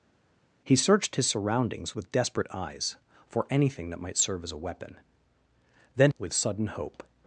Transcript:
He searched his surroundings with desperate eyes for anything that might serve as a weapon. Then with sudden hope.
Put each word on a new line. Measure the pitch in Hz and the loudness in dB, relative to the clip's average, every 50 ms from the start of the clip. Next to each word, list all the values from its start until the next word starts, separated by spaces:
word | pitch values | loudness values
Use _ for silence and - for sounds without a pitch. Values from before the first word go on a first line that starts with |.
| _ _ _ _ _ _ _ _ _ _ _ _ _ | _ _ _ _ _ _ _ _ _ _ _ _ _
He | - 135 | 4 4
searched | 127 - - 202 202 - - - | 6 8 6 4 4 4 -2 -2
his | - 127 - | -2 -2 0
surroundings | - 110 101 104 110 123 127 104 - - 85 - | 0 0 0 0 2 2 2 0 -2 -6 -8 -8
with | - 104 95 _ | -8 -8 -10 _
desperate | - 123 120 - _ 110 98 - | 0 0 0 2 _ -2 -2 -2
eyes | - 95 90 76 71 - - - - _ _ _ _ - - | -4 -6 -6 -8 -6 -6 -8 -8 -8 _ _ _ _ -20 -20
for | _ - 113 - - | _ -2 -2 0 2
anything | 131 139 147 135 - - 82 85 | 2 4 4 2 2 -4 -8 -8
that | 85 85 | -8 -8
might | 90 92 92 | -8 -4 0
serve | - - - 95 87 82 | 0 0 0 -2 -6 -6
as | 82 | -8
a | 80 | -10
weapon. | 76 80 90 82 - - - - - _ _ _ _ _ _ _ _ _ _ _ _ _ _ _ - - _ _ | -8 -8 -8 -8 -8 -12 -16 -16 -20 _ _ _ _ _ _ _ _ _ _ _ _ _ _ _ -20 -20 _ _
Then | 123 135 143 - _ | 4 4 4 4 _
with | 101 82 - | -6 -4 -2
sudden | - - 117 95 104 110 101 | -2 0 0 0 -2 -2 -4
hope. | - - 78 71 - - - _ _ _ _ | -4 -6 -8 -8 -10 -16 -20 _ _ _ _